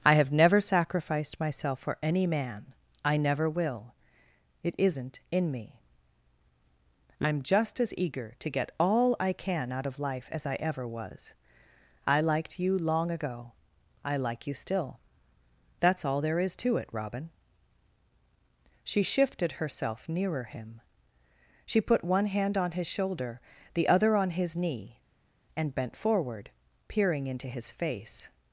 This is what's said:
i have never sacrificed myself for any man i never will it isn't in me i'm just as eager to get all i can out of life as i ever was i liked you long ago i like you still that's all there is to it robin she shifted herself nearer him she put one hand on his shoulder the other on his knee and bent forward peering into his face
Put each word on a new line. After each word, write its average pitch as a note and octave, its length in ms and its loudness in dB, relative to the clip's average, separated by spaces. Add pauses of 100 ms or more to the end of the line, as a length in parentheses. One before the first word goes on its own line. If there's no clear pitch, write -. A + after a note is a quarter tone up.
i D3+ 120 8
have C#3 160 4
never E3+ 280 8
sacrificed E3+ 800 0
myself D3 400 -4
for - 220 -4
any F3 240 2
man C3 480 -4 (320)
i D3+ 120 2
never D3 320 2
will C#3 440 -4 (680)
it E3+ 140 -2
isn't C3+ 420 0 (120)
in F3 200 2
me A#2+ 300 -10 (1400)
i'm D3+ 240 0
just G#3+ 360 2
as A#3+ 160 0
eager C3 440 -4
to - 100 -4
get C3+ 300 -2
all A#3 400 4
i F#3+ 120 0
can D#3+ 400 -4
out C3 140 -4
of C3+ 140 -4
life C3+ 320 -6
as - 160 -6
i C3+ 120 -2
ever C#3 280 -4
was A2+ 480 -10 (720)
i D3 120 4
liked D#3+ 400 0
you F#3 200 2
long E3 320 0
ago A#2+ 400 -6 (520)
i C#3+ 140 -2
like A#2+ 300 -2
you C#3+ 80 -4
still D#3 440 -4 (800)
that's F3+ 240 4
all C#3 160 0
there D#3 200 0
is F#3 180 0
to A#3+ 200 0
it A#2+ 140 -2
robin A2+ 380 -6 (1500)
she - 200 0
shifted C4 500 2
herself - 560 -4
nearer E3 360 -2
him A2+ 360 -14 (880)
she - 120 2
put A3+ 240 2
one F#3 220 2
hand G3 320 0
on F3+ 140 0
his E3+ 160 -4
shoulder C3+ 520 -4 (360)
the E3+ 120 2
other G#3 280 6
on F#3+ 160 2
his E3 260 -2
knee B2+ 400 -4 (580)
and D#3 180 -2
bent B2+ 220 -4
forward C3+ 540 0 (400)
peering D#3+ 380 2
into B2+ 200 -6
his A#2+ 240 -6
face A#2+ 560 -2 (240)